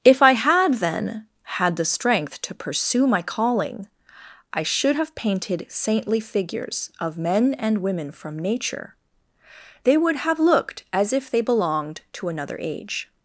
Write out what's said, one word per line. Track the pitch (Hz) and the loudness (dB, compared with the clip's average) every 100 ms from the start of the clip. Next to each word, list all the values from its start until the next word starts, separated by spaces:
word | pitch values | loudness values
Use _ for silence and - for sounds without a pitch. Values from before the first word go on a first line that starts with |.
If | 254 262 | 8 8
I | 269 | 6
had | 240 254 349 370 | 6 4 4 4
then | 233 170 165 190 220 - _ | 2 0 -2 -4 -8 -14 _
had | - - 180 | -12 -2 0
the | 170 | 0
strength | 160 - 240 208 151 - | -2 0 0 0 -2 -10
to | - | -12
pursue | - - 151 - 247 | -10 -6 -4 0 2
my | 269 196 | 4 2
calling, | 170 - 233 240 160 - 196 _ _ - - - _ | -2 -2 0 0 -2 -8 -14 _ _ -20 -20 -20 _
I | - | -6
should | 156 - 277 | -2 0 2
have | 294 311 | 2 -2
painted | - 220 190 - 170 - | -4 -2 -2 -2 -6 -6
saintly | - - 220 214 220 | -6 -2 -2 0 -2
figures | 220 208 175 220 - - - - | 0 -4 -2 -6 -6 -8 -10 -6
of | 165 160 | -6 -2
men | 165 196 254 | 0 2 2
and | 262 220 214 | 0 0 0
women | 190 180 143 | 0 -2 -6
from | - 156 151 | -10 -10 -6
nature. | 180 247 - - - _ _ _ _ _ _ - - - | -4 -2 -4 -8 -12 _ _ _ _ _ _ -20 -20 -2
They | 247 302 | 2 4
would | 330 302 | 2 0
have | 320 320 | -2 2
looked | 320 254 - - _ | 4 4 0 -14 _
as | 190 208 | -2 0
if | 269 262 | -2 0
they | 233 | -2
belonged | 233 233 170 156 151 160 _ | 2 0 0 -2 -4 -12 _
to | - 180 | -8 -6
another | 160 143 - | -6 -8 -6
age. | 160 - 202 - - _ | -6 -8 -8 -10 -10 _